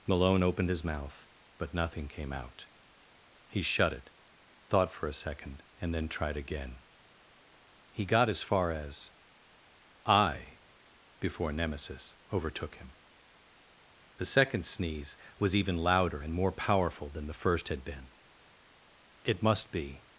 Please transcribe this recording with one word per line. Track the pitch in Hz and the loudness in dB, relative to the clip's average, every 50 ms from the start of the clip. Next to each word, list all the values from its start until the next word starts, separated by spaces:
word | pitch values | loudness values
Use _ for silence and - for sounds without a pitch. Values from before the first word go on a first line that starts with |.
| _ | _
Malone | - 95 90 90 92 95 95 | 2 4 6 6 6 6 6
opened | 90 90 90 - 92 87 | 4 2 2 2 0 0
his | 92 80 80 | 0 -2 -2
mouth, | 82 78 73 71 69 - - - - - - - - - | -4 -4 -4 -8 -10 -12 -16 -20 -20 -20 -20 -20 -20 -10
but | - 85 80 80 | -10 -8 -4 -2
nothing | 87 82 80 - 85 76 | -2 -2 -2 -2 -8 -10
came | 69 - - 76 67 | -8 -8 -8 -8 -6
out. | 67 67 60 62 - - - - - - - - - - - - - - - - - - - | -8 -8 -10 -12 -16 -20 -20 -20 -20 -20 -20 -20 -20 -20 -20 -20 -20 -20 -20 -20 -20 -20 -20
He | - - 104 | -6 -4 -4
shut | 85 - - - 95 80 | -2 0 2 2 2 2
it, | 69 69 - - - - - - - - - - - - - - | 2 -4 -12 -18 -20 -20 -20 -20 -20 -20 -20 -20 -20 -20 -4 2
thought | - 95 92 90 | 4 4 4 4
for | - - - | 0 -6 -6
a | 76 76 | -4 -4
second | - - - 73 - - 78 69 67 - - - - | -4 -6 -6 -8 -8 -10 -12 -14 -14 -18 -20 -10 -6
and | 87 85 82 | -4 -2 -2
then | 80 78 | -2 -2
tried | 76 - - 85 76 76 | -4 -2 -2 -2 -2 -2
again. | 73 73 - 85 73 67 65 62 - - - - - - - - - - - - - - - - - - - - - - - | -6 -6 -6 -8 -8 -8 -10 -12 -16 -18 -20 -20 -20 -20 -20 -20 -20 -20 -20 -20 -20 -20 -20 -20 -20 -20 -20 -20 -20 -20 -12
He | - - 101 | -6 -6 0
got | 92 113 113 123 113 | 4 4 4 6 4
as | 95 - - | 2 -2 0
far | - 107 95 90 85 | 2 2 2 2 2
as: | 82 78 73 73 73 - - - - - - - - - - - - - - - - - - - - - - | 0 -4 -6 -8 -10 -12 -14 -16 -18 -20 -20 -20 -20 -20 -20 -20 -20 -20 -20 -20 -20 -20 -20 -20 -20 -8 2
"I," | 113 101 101 104 85 71 - - - - - - - - - - - - - - - - - | 6 6 6 6 4 0 -4 -10 -16 -20 -20 -20 -20 -20 -20 -20 -20 -20 -20 -20 -20 -10 -4
before | - 90 - - 87 78 | -4 -4 -2 -2 -2 -2
Nemesis | 73 78 85 80 73 73 - - 69 65 - - - - - - | 0 -2 -2 -2 -2 -6 -6 -8 -8 -12 -12 -14 -16 -20 -10 -4
overtook | - 95 78 78 - - - - - | -4 -4 -4 -4 -6 -6 -10 -10 -10
him. | - - 64 - - - - - - - - - - - - - - - - - - - - - - - - - | -16 -18 -18 -18 -20 -20 -20 -20 -20 -20 -20 -20 -20 -20 -20 -20 -20 -20 -20 -20 -20 -20 -20 -20 -20 -20 -20 -8
The | - - | -6 -4
second | - - 139 135 - - 98 82 | 4 6 4 6 6 2 -4 -2
sneeze | - - - 92 85 78 76 73 - - - - - - - | -4 -4 -2 -2 -4 -2 -6 -8 -10 -12 -14 -18 -20 -4 0
was | 104 95 92 | 2 4 4
even | 101 92 95 90 | 2 2 2 0
louder | 82 82 87 90 92 92 85 76 71 | 2 4 4 4 4 4 2 0 -4
and | 73 78 | -6 -4
more | 82 90 92 95 | -2 0 0 0
powerful | 90 - - - 104 95 90 82 - - - 73 | 0 -2 0 2 4 4 4 2 -2 -6 -12 -10
than | 73 78 73 | -8 -8 -8
the | 76 78 - | -8 -10 -2
first | - 92 87 82 - - | 0 2 2 2 0 -4
had | 80 69 - | -6 -6 -6
been. | - 67 67 65 - - - - - - - - - - - - - - - - - - - - - - - - | -10 -12 -12 -14 -18 -20 -20 -20 -20 -20 -20 -20 -20 -20 -20 -20 -20 -20 -20 -20 -20 -20 -20 -20 -20 -20 -6 -2
"It | - 107 90 | -2 -2 2
must | 107 107 107 - - - | 4 2 4 2 0 -4
be | - 87 73 69 67 - - - - | -4 -4 -4 -6 -10 -14 -18 -20 -20